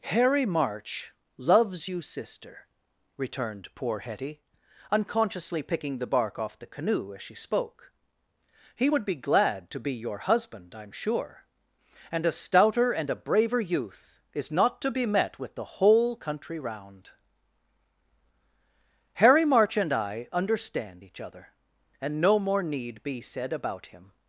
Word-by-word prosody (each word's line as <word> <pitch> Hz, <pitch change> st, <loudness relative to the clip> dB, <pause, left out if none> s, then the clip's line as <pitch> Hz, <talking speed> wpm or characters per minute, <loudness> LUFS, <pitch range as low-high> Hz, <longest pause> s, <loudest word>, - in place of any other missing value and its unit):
"Harry 255 Hz, +4 st, +3 dB
March 150 Hz, -, -2 dB, 0.2 s
loves 185 Hz, -, +4 dB
you, 180 Hz, -2 st, -4 dB
sister," 155 Hz, -, -3 dB, 0.5 s
returned 115 Hz, -7 st, -5 dB
poor -, -, -4 dB
Hetty, 150 Hz, +3 st, -9 dB, 0.5 s
unconsciously 200 Hz, -6 st, +1 dB
picking 145 Hz, -3 st, -4 dB
the 125 Hz, 0 st, -5 dB
bark 120 Hz, -6 st, 0 dB
off 110 Hz, -1 st, -6 dB
the -, -, -15 dB
canoe 100 Hz, -, -3 dB
as 100 Hz, -, -14 dB
she -, -, -9 dB
spoke. -, -, -4 dB, 0.8 s
"He 260 Hz, +4 st, +2 dB
would 290 Hz, -7 st, +1 dB
be 190 Hz, -, -2 dB
glad 95 Hz, -, +1 dB
to 140 Hz, -, -5 dB
be 135 Hz, +3 st, -4 dB
your 115 Hz, -4 st, -7 dB
husband, 190 Hz, -, -1 dB
I'm 105 Hz, -2 st, -14 dB
sure, -, -, -4 dB, 0.7 s
and 165 Hz, 0 st, -3 dB
a 170 Hz, -, +4 dB
stouter 215 Hz, +9 st, +6 dB
and 155 Hz, -3 st, -4 dB
a -, -, -1 dB
braver 230 Hz, +3 st, +1 dB
youth 170 Hz, -, -5 dB
is -, -, 0 dB
not 195 Hz, +10 st, +2 dB
to 270 Hz, -, +2 dB
be 255 Hz, -2 st, -1 dB
met 205 Hz, -1 st, 0 dB
with -, -, -9 dB
the -, -, -11 dB
whole 225 Hz, +4 st, +6 dB
country 155 Hz, -3 st, -8 dB
round." 100 Hz, -7 st, -11 dB, 2.0 s
"Harry 265 Hz, -, +8 dB
March 225 Hz, -7 st, +4 dB
and 180 Hz, -7 st, 0 dB
I 115 Hz, -2 st, -3 dB
understand 175 Hz, -, -2 dB
each 95 Hz, -, -15 dB
other, -, -, -14 dB, 0.5 s
and 150 Hz, +3 st, -4 dB
no 195 Hz, +6 st, +6 dB
more 200 Hz, -1 st, 0 dB
need 120 Hz, -8 st, -6 dB
be 135 Hz, -4 st, -6 dB
said -, -, 0 dB
about -, -, -6 dB
him. 90 Hz, +2 st, -23 dB
165 Hz, 150 wpm, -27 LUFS, -, 2.0 s, Harry